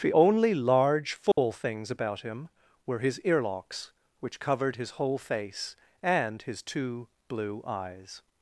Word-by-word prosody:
The - - +2
only 210 +7 +7
large, 135 +2 +4
full 195 - +3
things 110 +1 -6
about 110 -5 -3
him 120 +8 -10 0.4
were 125 -3 -3
his 135 -1 0
earlocks, 100 - 0 0.3
which - - -8
covered 135 -3 0
his 120 -1 -7
whole 135 -2 -1
face, 100 -6 -5 0.3
and 145 -12 +2
his 115 -7 -8
two 120 -5 -5 0.2
blue 110 -3 -6
eyes. 95 0 -8
125 Hz, 145 wpm, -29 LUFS, 110-140 Hz, 0.4 s, only